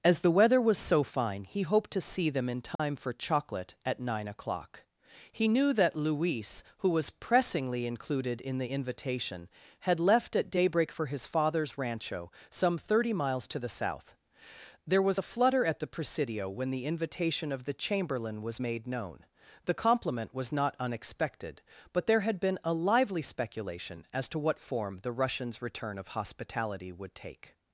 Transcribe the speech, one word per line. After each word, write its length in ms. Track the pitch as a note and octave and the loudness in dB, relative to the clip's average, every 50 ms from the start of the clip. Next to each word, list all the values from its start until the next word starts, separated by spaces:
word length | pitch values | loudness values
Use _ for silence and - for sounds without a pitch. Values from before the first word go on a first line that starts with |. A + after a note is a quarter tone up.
| - | 8
As 160 | F3 F3+ - | 6 6 8
the 120 | - F3 | 4 6
weather 280 | E3 F#3+ G#3+ A3+ B3+ B3+ | 8 8 8 8 8 6
was 200 | A#3 A3+ G3+ - | 6 4 2 2
so 240 | - - F3+ D3+ C#3 | 2 4 4 4 4
fine, 400 | - - C3+ A#2+ G#2+ G2 G2 G2 | 2 0 0 0 0 0 -4 -8
he 180 | - - G3+ | -6 -4 -4
hoped 300 | F#3+ D3+ G3+ G#3+ G#3+ - | 0 4 4 2 2 2
to 100 | - G3 | -4 -4
see 300 | - - - - E3+ D#3 | -4 -2 -4 0 0 0
them 180 | C3+ C#3 B2 B2 | 2 0 0 0
in 140 | A#2+ B2+ - | -2 -4 -6
time 320 | - - - D3+ D3 D3 | -8 -4 -2 -2 -2 -2
for 180 | - - B2+ A#2 | -4 -4 -6 -6
chocolate 640 | - - - E3 D3 - - - F#2 F#2 - - _ _ | -6 -2 0 0 0 0 -2 -6 -6 -6 -8 -14 _ _
at 140 | B2+ B2+ - | -4 -4 -2
nine 280 | B2+ B2 A2+ G#2+ G#2+ | -2 -2 -2 -2 -4
o'clock. 540 | G#2 G2+ - - A2+ F#2+ E2+ - - - - _ _ _ _ _ _ - - - - | -6 -8 -8 -4 -4 -4 -4 -6 -12 -20 -20 _ _ _ _ _ _ -20 -20 -20 -20
He 160 | _ - A3 | _ 0 2
knew 260 | A3 A3 B3+ C#4 C#4+ B3+ | 2 4 4 4 4 4
that 220 | G#3+ F#3 D#3+ - | 4 4 4 4
Luis, 680 | D#3 D3+ D#3 D3+ C#3+ E3 F3+ C#3+ A2+ G#2+ - - - - - _ _ | 0 0 0 0 2 0 0 0 -2 -6 -8 -12 -16 -16 -20 _ _
who 100 | - F#3 | 0 2
was 220 | E3 D#3+ D3+ - | 2 2 0 -2
pressingly 720 | _ _ - - A#3 B3+ B3 - - D#3 C3+ B2+ B2 B2 A#2+ | _ _ -2 4 4 4 4 4 -2 -2 -2 0 -2 -2 -2
included 560 | A#2+ A#2+ A2+ - - D3 C3 B2+ B2+ A#2+ A#2 | -2 -4 -6 -4 -2 -2 0 0 0 -4 -2
in 160 | - C3+ C3 | -4 -4 -2
the 120 | C3 C3 A#2 | -2 -2 -2
invitation, 840 | C3+ C#3 C3 B2 A#2+ - - C#3 B2+ B2 - - G2 F2 E2+ - _ - - - - _ | -2 -2 -2 -4 -6 -4 -4 -4 -4 -4 -4 -6 -8 -10 -10 -14 _ -20 -20 -20 -20 _
had 200 | - F#3 F3+ D#3+ | 0 0 2 4
left 360 | E3+ F#3+ G#3+ A#3 - - - | 6 6 6 4 4 0 -2
at 140 | G3+ - - | -2 -2 0
daybreak 400 | - F3+ F3+ F#3 D3+ E3+ E3 - | 2 2 2 4 4 2 0 0
for 180 | - - D#3 B2+ | -2 -6 -4 -4
his 180 | C#3+ C3 - | -4 -8 -8
father's 500 | - - D#3+ D3+ D#3 D3+ E3 D#3 C#3 - | -2 0 2 2 2 2 0 -2 -2 -4
rancho, 560 | - C3+ A#2+ A#2 A2 - - G#2 F2+ F2 F2 _ - - _ | -4 -2 -2 -2 -4 -6 -6 -6 -8 -8 -10 _ -20 -20 _
some 300 | - - F#3 F3 E3+ D#3 | -4 0 2 2 2 0
thirty 340 | - - G#3+ A3+ A#3 A#3+ | 0 2 2 2 2 2
miles 340 | A3 F3 C#3+ C3+ C3 B2+ - - | 0 0 0 0 0 -2 -4 -6
to 120 | - C#3 | -8 -6
the 80 | A#2 A2+ | -6 -6
south. 460 | - - A2+ F#2+ D#2 C2 - - - _ _ _ _ _ - - - - - - - _ _ | -4 -2 -2 -2 -2 -4 -12 -20 -20 _ _ _ _ _ -20 -20 -20 -20 -20 -20 -20 _ _
There 160 | D3+ F#3 G3 | 2 2 4
was 180 | F#3+ G3 F#3 | 4 4 2
a 100 | G3 F3+ | 0 -2
flutter 380 | - - A#3 B3 C4 C4 C4 A3+ | -4 0 4 4 4 4 4 2
at 140 | E3 D3+ _ | 2 0 _
the 80 | D#3 | -6
Presidio 600 | - - - D3+ - - - C#3+ A#2 A2 G#2 G2 | -8 -6 -8 -8 -6 -2 -2 -2 -2 -2 -4 -4
when 220 | F#2+ G2 A2+ C3 C3 | -4 -4 -4 -4 -4
the 160 | C3 C3 A#2+ | -4 -4 -2
invitation 680 | D3 E3 D#3 E3 D#3+ - - F3 E3 D#3 - E3 D3 | -4 -2 -2 -4 -6 -4 -2 -2 -2 -2 -2 -4 -4
of 120 | C#3 C3 B2 | -4 -4 -4
the 100 | C#3+ C3+ | -8 -6
Chamberlain 680 | - - - G#3+ G3 F#3 C3+ C3+ B2 A2+ A2 A2 G#2+ G#2+ | -6 -4 -2 -2 -2 0 -2 -2 -2 -2 -4 -6 -4 -6
was 180 | A2+ A2+ - | -6 -4 -4
made 300 | B2+ A#2+ A#2 A#2 A2+ B2 | -4 -2 -2 -4 -4 -6
known. 320 | B2+ B2 G#2 F2+ C#2+ - - _ _ _ - - - - _ | -6 -4 -6 -8 -10 -14 -20 _ _ _ -20 -20 -20 -8 _
The 100 | - E3+ | -4 -2
compliment 600 | - - A3+ A#3+ A#3+ - F3 B2+ A#2 A2 - - | 2 4 4 4 4 2 -2 -2 -2 -4 -4 -4
was 160 | C3 B2+ - | -6 -4 -2
not 240 | D#3 C#3+ C#3 C#3+ - - | 0 0 0 0 0 -2
unexpected, 840 | B2+ B2 A#2+ A2 - - - - D#3+ C#3 - _ - E2 D2 - _ _ - - - - | -4 -4 -4 -6 -8 -12 -4 -4 -4 -4 -4 _ -12 -12 -12 -14 _ _ -20 -20 -20 -2
but 140 | - F3+ - | -2 0 4
there 140 | - A3 A3 | 4 4 4
had 200 | F#3+ A3 G#3+ F3 | 4 0 -2 2
been 180 | - F#3+ F#3+ - - | 0 0 0 0 0
a 80 | D#3+ | -2
lively 500 | E3+ E3 E3+ F#3+ A3 B3 C4 G3 G3 E3+ | 0 2 2 4 4 4 4 2 0 -4
speculation 840 | D3 - - - A#2+ - - A2+ G#2 F#2+ F2 F2 - - F2+ E2 - _ | -4 -4 -4 -4 -4 -4 -4 -6 -6 -6 -6 -6 -8 -10 -10 -12 -14 _
as 140 | - C3 C3 - | -4 -4 -4 -2
to 120 | - D#3 | -4 0
what 180 | D3 D#3 D3 - | 0 0 0 0
form 380 | - - C3+ A#2 G#2+ G2 G2 F#2 - | -6 -6 -4 -4 -2 -4 -6 -6 -6
the 80 | B2 | -6
Russian's 500 | A#2+ A#2+ C3 B2+ - - B2+ A#2+ A2+ - | 0 0 0 0 0 -4 -4 -6 -6 -6
return 360 | B2 A#2 - - B2 A2 G2+ G2 | -8 -8 -6 -6 -8 -6 -6 -8
of 100 | F#2+ - | -10 -6
hospitality 840 | - A2+ G#2 - - - A2+ - - A#2+ A2+ G#2+ G2+ F#2 F#2 F#2 | -6 -6 -6 -6 -8 -10 -10 -6 -4 -4 -4 -4 -4 -6 -8 -12
would 240 | F2 F2 G2 F#2 _ | -10 -10 -12 -12 _
take. 400 | - - F2+ C2 _ - - _ _ _ _ | -12 -12 -12 -14 _ -20 -20 _ _ _ _